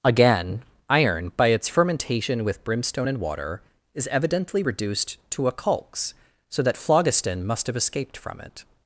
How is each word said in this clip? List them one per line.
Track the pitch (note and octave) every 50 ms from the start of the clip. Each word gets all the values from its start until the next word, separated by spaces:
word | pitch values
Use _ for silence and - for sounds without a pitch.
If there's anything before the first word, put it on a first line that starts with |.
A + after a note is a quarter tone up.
| -
Again, | C3 A#2 A#2+ A#2+ B2 A2+ F2+ E2+ F2+ F#2+ A2 - - _ _ _ -
iron, | C#3+ D3+ D3+ A2 E2+ D#2+ F2 F#2 _
by | - B2+ A#2
its | A2+ G#2+ -
fermentation | - - E3+ E3+ F3+ E3+ D3 - - B2 A#2 - - B2+ A#2 G#2+
with | G#2 G2 - -
brimstone | - A2+ A#2+ B2 - - C3+ B2+
and | C3 C3+ A#2
water, | F2 D#2 D2+ D2+ C#2+ D2+ F2 G2 _ _ _ _ _ _ _
is | D#3 D#3 -
evidently | - C3+ D#3 D#3+ F3 F#3 F#3 - - G3
reduced | F#3+ C3+ G#2+ - A2 G2+ G2+ - - - - _ _ _
to | - - C3
a | B2
calx, | - - - G#3+ D#3 - - _ - - - - - _ _ _ _ _ _ _
so | - -
that | C3 B2 A2+
phlogiston | - - - D3+ E3 F3+ D3 - - - G#2 F2+ F2+ F2+
must | G2+ A#2 - -
have | - A#2+
escaped | A#2+ - - - - C3 - -
from | - - - - -
it. | - - _ - - _ _ _ _